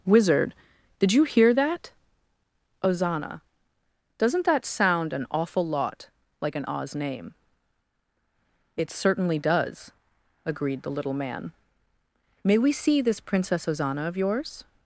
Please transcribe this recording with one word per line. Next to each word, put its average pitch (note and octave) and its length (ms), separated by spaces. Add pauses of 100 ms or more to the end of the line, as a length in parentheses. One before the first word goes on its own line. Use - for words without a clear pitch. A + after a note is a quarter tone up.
"Wizard, F#3 480 (460)
did G3 140
you C#4 100
hear A#3 300
that? D4 380 (920)
Ozana F3 580 (760)
doesn't C#4+ 280
that D#4 200
sound E3+ 480
an C#3 180
awful E3+ 340
lot C#3+ 440 (320)
like D3+ 140
an C#3 100
Oz C#3 300
name?" C#3+ 380 (1400)
"It D#3+ 140
certainly F3+ 480
does," - 520 (540)
agreed C#3+ 380
the D3 80
little C#3+ 220
man. C#3 400 (920)
"May G3+ 140
we C4 140
see D4 300
this A#3 180
Princess F#3 460
Ozana D3 420
of F3 100
yours?" G3+ 460 (220)